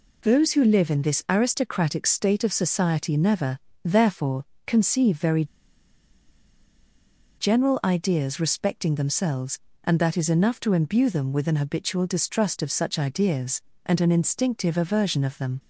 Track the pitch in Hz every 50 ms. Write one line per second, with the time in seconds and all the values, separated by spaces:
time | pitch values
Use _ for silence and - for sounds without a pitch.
0 | _ _ _ _ - 214 240 285 311 - - 294 262 214 214 202 175 151 151 143
1 | 139 156 143 - - - 185 202 240 254 - - 254 _ - - 165 151 - 160
2 | - - - - - 196 202 202 - 208 - - 180 165 - - 185 170 160 156
3 | - - 147 147 165 208 214 180 147 131 131 - - - - _ _ 170 175 220
4 | 233 214 - - 156 135 135 131 143 _ - - _ - - 226 196 - - 262
5 | 262 220 165 151 - 160 160 160 156 - _ _ _ _ _ _ _ _ _ _
6 | _ _ _ _ _ - _ _ _ _ _ _ _ _ _ _ _ _ _ _
7 | _ _ _ _ _ _ _ _ - 196 220 247 262 269 262 - - 190 180 170
8 | - 196 180 160 139 135 139 - 165 151 - - - 202 - _ - 165 151 143
9 | 143 143 - - 196 165 135 127 127 135 - - - - - _ - - 170 156
10 | 175 165 - 180 156 170 165 165 190 226 247 - - 226 190 170 156 143 202 233
11 | 269 254 180 151 135 135 139 143 143 165 156 147 143 143 - 156 - - - 180
12 | 180 180 - 170 - - - 226 214 180 - - 156 139 - - 170 - - 165
13 | 143 135 - - 202 196 156 127 127 127 - - - - - - _ - 180 165
14 | 175 170 175 170 165 - - - 254 254 233 - - 170 160 175 170 170 202 214
15 | 208 185 - 147 139 135 - - 135 127 127 131 _